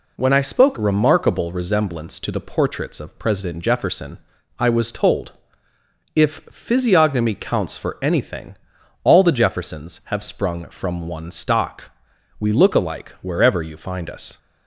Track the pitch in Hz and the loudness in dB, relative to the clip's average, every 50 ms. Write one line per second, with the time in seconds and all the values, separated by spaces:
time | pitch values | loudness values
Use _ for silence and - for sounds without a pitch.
0 | _ _ _ - 123 131 135 135 135 - - - 254 294 294 - 107 101 98 101 | _ _ _ -2 0 2 2 2 0 0 4 4 4 4 4 0 0 2 2 4
1 | 110 131 165 175 - 127 90 90 85 85 87 90 90 90 104 104 107 90 85 80 | 4 4 4 4 2 0 0 0 -4 -2 -4 -6 -2 0 0 0 0 -2 -4 -8
2 | 78 80 - - - - 95 98 - - - - 143 135 - - 80 - - - | -8 -8 -8 -6 -6 -6 -6 -6 -8 -4 0 0 0 0 0 -6 -8 -8 -8 -12
3 | 78 78 _ _ - 117 107 92 92 90 80 85 85 113 120 120 - 90 - - | -12 -12 _ _ -2 -2 -2 0 -2 -6 -6 -2 0 0 0 0 0 -4 -4 -4
4 | 73 71 - - _ _ _ _ _ _ _ - 123 123 117 117 117 - - - | -6 -10 -14 -16 _ _ _ _ _ _ _ -2 0 2 2 2 0 0 -2 2
5 | - 185 127 73 67 - - _ _ _ _ _ _ _ _ _ _ _ _ _ | 2 2 2 2 -4 -12 -18 _ _ _ _ _ _ _ _ _ _ _ _ _
6 | _ _ _ 156 156 147 - - _ - - - - - 233 262 254 240 190 165 | _ _ _ 2 2 2 0 -12 _ -20 -20 -20 -4 -2 -2 0 2 4 4 4
7 | 156 147 139 127 117 117 104 - - - 120 110 98 80 - - - 87 - - | 4 4 2 0 0 0 -2 -4 -6 -4 -2 -2 -2 -2 -6 -6 -6 -6 -6 -2
8 | 127 147 175 143 - - - 67 53 - - _ _ _ _ _ _ _ _ _ | -2 0 0 0 -2 -4 -12 -12 -12 -14 -18 _ _ _ _ _ _ _ _ _
9 | _ 123 151 180 190 175 143 120 113 95 - 92 85 - 80 76 73 87 - - | _ 6 6 8 6 4 4 4 2 2 2 -4 -8 -6 -10 -10 -10 -12 -14 -14
10 | _ - 104 104 - - - - 104 90 85 85 85 - - - - 90 87 87 | _ -6 -6 -4 -4 -6 -4 -2 -4 -4 -2 -6 -10 -12 -12 -6 -4 -4 -4 -4
11 | 82 85 85 80 80 82 - - - - 117 113 90 - - - - - _ _ | -6 -6 -8 -8 -8 -6 -6 -6 -2 0 0 0 0 -4 -8 -18 -20 -20 _ _
12 | _ _ _ _ _ _ _ - 107 107 107 123 175 202 - 117 92 80 80 73 | _ _ _ _ _ _ _ -4 -2 0 4 4 4 4 4 2 0 0 -6 -10
13 | - - - _ - 92 87 90 110 127 104 87 80 80 78 78 - 95 92 92 | -12 -18 -20 _ -8 -6 0 2 2 2 2 0 -4 -6 -10 -10 -8 -6 -6 -4
14 | 85 - - - - - - - _ _ _ _ _ | -6 -8 -8 -8 -8 -8 -10 -14 _ _ _ _ _